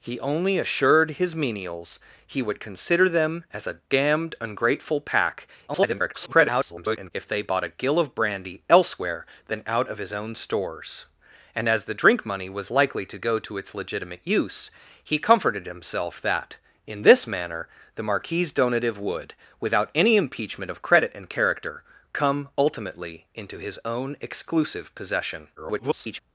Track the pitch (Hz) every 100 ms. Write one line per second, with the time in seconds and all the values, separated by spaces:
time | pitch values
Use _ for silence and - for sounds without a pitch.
0 | - 120 135 156 190 185 117 - 135 156
1 | 160 147 180 160 139 104 92 85 85 -
2 | - - _ 135 110 101 110 95 - 170
3 | 185 165 156 170 - 104 98 85 _ 135
4 | 147 156 165 - 113 101 117 147 - 147
5 | - 113 85 - - - - 147 202 196
6 | 180 - - 165 143 127 - 87 87 107
7 | 95 98 - 104 98 92 87 - 127 160
8 | 147 - 110 98 92 90 - 175 170 -
9 | 87 82 - - - 107 107 117 127 107
10 | 95 104 110 113 - 110 90 80 - -
11 | - _ _ - - 117 113 110 107 104
12 | 190 233 - 98 95 98 98 131 139 113
13 | 95 101 117 110 - 101 - 104 90 104
14 | 90 87 170 202 104 - - - - -
15 | - 151 - 226 127 104 87 87 - 104
16 | 87 - 107 87 - - _ _ - 104
17 | 131 254 - 95 87 82 - - - -
18 | 107 98 - 170 165 139 123 120 117 101
19 | 101 85 76 - - _ 110 107 107 147
20 | 214 214 143 - 104 - 92 87 - 170
21 | 123 - 92 - 104 87 82 73 _ -
22 | _ - 143 143 139 - 147 139 98 85
23 | 85 82 _ - 101 92 98 92 113 120
24 | 135 143 - - - 165 147 90 80 -
25 | 95 92 - 82 78 - 78 104 123 -
26 | 113 - _